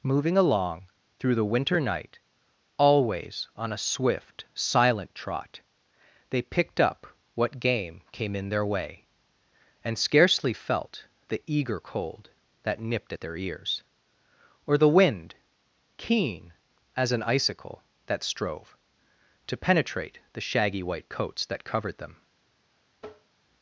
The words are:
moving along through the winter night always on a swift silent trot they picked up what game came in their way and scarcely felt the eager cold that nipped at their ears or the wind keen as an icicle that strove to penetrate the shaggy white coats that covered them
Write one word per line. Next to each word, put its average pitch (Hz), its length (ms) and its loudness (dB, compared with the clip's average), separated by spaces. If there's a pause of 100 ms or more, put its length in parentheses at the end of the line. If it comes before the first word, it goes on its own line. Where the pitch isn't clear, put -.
moving 143 320 0
along 98 480 2 (360)
through 127 160 2
the 110 100 2
winter 131 340 0
night 101 380 -4 (640)
always 139 760 4
on 113 160 -6
a 107 60 -4
swift - 680 -2 (100)
silent 120 580 2
trot - 480 -8 (680)
they 127 100 0
picked - 380 -2
up - 260 2 (300)
what 120 240 -2
game 101 420 -2 (100)
came 101 240 -4
in 98 140 -4
their 104 160 0
way 90 380 -4 (800)
and 113 160 -4
scarcely 147 540 4
felt - 500 -6 (260)
the - 160 -4
eager 135 340 -2
cold - 520 -8 (320)
that 104 160 -2
nipped 113 340 -4
at - 80 -10
their 82 160 -8
ears - 480 -6 (840)
or 147 120 4
the 151 100 6
wind 147 480 4 (600)
keen 127 560 -2 (420)
as 127 160 0
an 113 120 0
icicle - 600 -2 (220)
that - 180 -4
strove - 520 -6 (680)
to 127 100 -4
penetrate 147 640 0 (140)
the 107 80 -10
shaggy 101 400 0
white 87 280 -6
coats - 360 -6
that - 180 -8
covered 107 340 -6
them 82 220 -14 (1400)